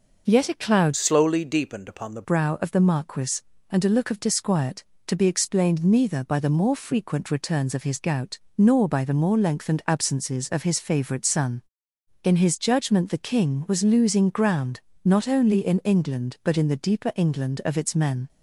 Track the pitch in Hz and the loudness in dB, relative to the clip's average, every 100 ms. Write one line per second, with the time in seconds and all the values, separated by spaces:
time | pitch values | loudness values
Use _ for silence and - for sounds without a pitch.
0 | _ _ - 226 277 330 - 208 160 143 | _ _ 2 2 2 -6 2 4 4 0
1 | - 151 156 165 156 156 135 104 98 - | 2 4 4 0 -2 -2 -2 -10 -14 -14
2 | 110 110 - 170 151 156 180 190 185 156 | -12 -12 -2 -2 0 -4 -2 2 2 2
3 | 151 - 131 - _ - _ 190 190 226 | -4 -8 -6 -8 _ -20 _ -2 2 0
4 | 240 214 220 - - 175 131 - _ - | -2 -4 -4 -4 -2 -2 -2 -6 _ -20
5 | - 180 190 180 - 190 175 165 175 233 | -6 0 0 0 -2 0 2 2 2 2
6 | 247 143 131 147 143 156 214 269 - 240 | 2 -2 -2 -2 0 2 2 -2 -2 -4
7 | - 147 - 143 - 160 131 135 139 131 | -2 -6 -4 -6 -2 -2 -2 -4 -6 -4
8 | 170 139 123 - - - 208 262 190 143 | -4 -4 -6 -12 -10 2 4 4 2 0
9 | 135 143 165 220 190 147 - 156 - 160 | 0 0 2 2 0 -2 -2 -2 0 -2
10 | - 139 - 131 131 165 175 160 - 151 | -2 -4 -4 -6 -4 -4 -2 -4 -2 -2
11 | 131 131 - 156 131 123 _ _ _ _ | -2 -4 -2 -2 -2 -6 _ _ _ _
12 | _ _ 185 175 180 - - 254 - 196 | _ _ 2 4 4 2 0 0 2 0
13 | 180 160 - 247 151 135 165 185 208 233 | 0 -6 -2 0 0 -2 -2 0 2 4
14 | 226 196 196 196 220 165 127 127 _ - | 2 2 2 2 0 0 -4 -8 _ -2
15 | 180 196 247 269 233 202 185 180 208 190 | 2 2 2 2 2 2 0 0 2 0
16 | 151 127 123 - - 156 151 139 185 208 | 0 -4 -6 -4 -2 0 0 0 -2 -2
17 | 240 - 165 135 131 135 - 147 143 160 | -2 0 0 0 -4 -4 -4 -4 -2 0
18 | 151 127 131 _ | 0 -2 -8 _